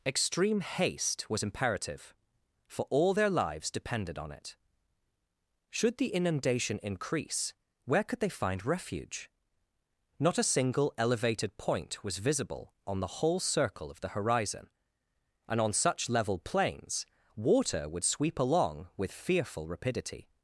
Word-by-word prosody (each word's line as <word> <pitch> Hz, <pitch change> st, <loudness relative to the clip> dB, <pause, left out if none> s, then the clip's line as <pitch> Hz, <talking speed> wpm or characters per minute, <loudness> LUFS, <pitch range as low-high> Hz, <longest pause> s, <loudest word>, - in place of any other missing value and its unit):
Extreme 190 Hz, +10 st, +3 dB
haste 165 Hz, -, 0 dB
was 110 Hz, -1 st, 0 dB
imperative, 100 Hz, -3 st, -3 dB, 0.5 s
for -, -, -5 dB
all 165 Hz, +9 st, +5 dB
their 210 Hz, +1 st, +4 dB
lives 80 Hz, -, 0 dB
depended 100 Hz, -9 st, -5 dB
on 75 Hz, -1 st, -8 dB
it. 75 Hz, -, -13 dB, 1.1 s
Should 225 Hz, +2 st, +1 dB
the 265 Hz, -8 st, 0 dB
inundation 130 Hz, -, +1 dB
increase, 100 Hz, -3 st, -2 dB, 0.3 s
where 200 Hz, -, +4 dB
could 250 Hz, +2 st, -5 dB
they 210 Hz, -6 st, -1 dB
find 95 Hz, +3 st, -3 dB
refuge? 170 Hz, +6 st, -4 dB, 0.9 s
Not 170 Hz, +9 st, +3 dB
a 235 Hz, -1 st, +5 dB
single 135 Hz, +2 st, +3 dB
elevated 115 Hz, -2 st, +1 dB
point -, -, -3 dB
was 100 Hz, +1 st, -5 dB
visible 145 Hz, -3 st, -1 dB, 0.2 s
on 95 Hz, -1 st, -3 dB
the 95 Hz, -, -5 dB
whole 165 Hz, +4 st, +3 dB
circle 120 Hz, -, +1 dB
of -, -, -17 dB
the -, -, -8 dB
horizon, 110 Hz, -1 st, 0 dB, 0.8 s
and 115 Hz, 0 st, +1 dB
on 110 Hz, -2 st, +2 dB
such 175 Hz, -, +3 dB
level 115 Hz, -5 st, +1 dB
plains 85 Hz, -, -1 dB, 0.3 s
water 110 Hz, -, +3 dB
would 85 Hz, +2 st, -7 dB
sweep 150 Hz, +1 st, +2 dB
along 85 Hz, -, +2 dB
with 95 Hz, -2 st, -4 dB
fearful 170 Hz, -, -1 dB
rapidity. 110 Hz, +8 st, -5 dB
120 Hz, 135 wpm, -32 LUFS, -, 1.1 s, all